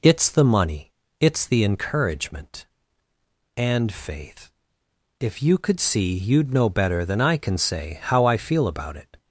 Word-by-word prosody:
It's 165 +1 +6
the 155 - +4
money, 90 - +1 0.3
it's 160 0 +2
the 120 -3 +2
encouragement... 100 - -4 0.9
and 120 -3 -1
faith. 75 -5 -13 0.7
If 115 +4 -6
you 180 +5 +4
could 200 -2 -2
see 95 - 0
you'd 130 +9 +1
know 125 -4 +2
better 90 -3 -1
than 95 +6 -2
I 160 +4 +3
can 95 -10 -4
say 80 -2 -2
how 125 -1 +2
I 120 -2 +3
feel 160 +4 -1
about 75 -1 -8
it." 75 - -21
110 Hz, 155 wpm, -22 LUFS, 90-140 Hz, 0.9 s, It's